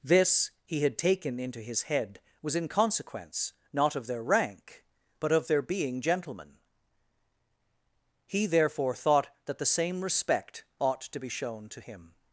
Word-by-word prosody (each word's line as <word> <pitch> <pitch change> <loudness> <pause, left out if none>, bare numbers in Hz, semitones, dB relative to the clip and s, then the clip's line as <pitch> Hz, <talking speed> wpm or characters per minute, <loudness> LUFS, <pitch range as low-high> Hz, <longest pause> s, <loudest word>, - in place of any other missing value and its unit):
This 180 +5 +6
he 155 -4 -3
had 145 -1 +1
taken 170 -8 +1
into 125 -2 -7
his 115 0 -2
head 110 - -2 0.2
was 150 +1 -2
in 170 -1 -1
consequence, 215 +6 -1 0.2
not 145 0 +2
of 130 -5 -6
their 120 -2 -5
rank, - - 0 0.3
but 155 0 -1
of 160 0 +3
their 150 -2 +3
being 140 -8 -3
gentlemen. 160 - -3 1.7
He 200 +2 0
therefore 150 - +2
thought 145 -2 +4 0.2
that 145 - -6
the - - -5
same 180 +2 +2
respect 190 -3 0 0.2
ought 130 -1 0
to 145 - -8
be 130 -2 -9
shown 110 -1 -6
to - - -12
him. 85 -8 -17
145 Hz, 155 wpm, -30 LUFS, 125-170 Hz, 1.7 s, This